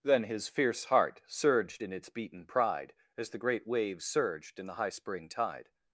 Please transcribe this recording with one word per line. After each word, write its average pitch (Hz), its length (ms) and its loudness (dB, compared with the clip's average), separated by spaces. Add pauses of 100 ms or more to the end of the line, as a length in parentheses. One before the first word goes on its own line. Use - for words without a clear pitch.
Then 135 200 6
his 107 240 -4
fierce - 380 0
heart 98 420 4
surged 117 560 2
in 95 100 -6
its 92 180 -10
beaten 92 360 -10
pride 90 480 -2 (240)
As 113 120 -6
the 117 80 -10
great 113 300 -2
waves 107 380 -2
surged 92 540 -2
in 95 60 -10
the 90 100 -10
high 104 140 -2
spring 90 380 -8
tide. 80 420 -6 (240)